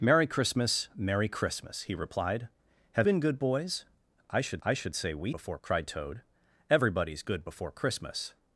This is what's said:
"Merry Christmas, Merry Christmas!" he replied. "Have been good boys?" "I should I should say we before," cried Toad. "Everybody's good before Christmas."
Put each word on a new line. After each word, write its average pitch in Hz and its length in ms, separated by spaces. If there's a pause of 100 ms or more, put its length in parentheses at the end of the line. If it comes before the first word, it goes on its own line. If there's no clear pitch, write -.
"Merry 156 220
Christmas, 123 680
Merry 101 340
Christmas!" - 540
he 104 100
replied. 92 560 (440)
"Have 113 140
been 196 160
good 147 180
boys?" 139 480 (460)
"I 113 100
should 95 220
I 120 100
should 92 220
say 85 180
we 82 220
before," 82 300
cried 82 260
Toad. 71 360 (480)
"Everybody's 92 520
good 90 220
before - 260
Christmas." - 600 (240)